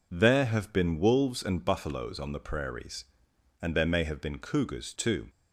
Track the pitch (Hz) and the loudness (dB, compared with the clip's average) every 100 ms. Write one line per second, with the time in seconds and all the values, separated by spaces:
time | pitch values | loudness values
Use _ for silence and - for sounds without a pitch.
0 | _ 87 110 135 131 110 95 95 87 78 | _ 4 6 6 2 0 0 2 2 4
1 | 101 131 139 127 - 87 95 92 80 65 | 4 4 2 -2 -2 -2 0 -2 -2 -6
2 | 57 - 71 71 - 78 67 60 - - | -6 -8 -8 -8 -6 -6 -4 -8 -12 -14
3 | - _ _ _ _ _ 85 80 80 85 | -16 _ _ _ _ _ 0 2 4 2
4 | 80 73 78 69 - 147 123 62 - - | 0 -4 -6 -8 -4 -2 -2 -6 -10 -4
5 | 117 87 58 _ _ | -2 -2 -4 _ _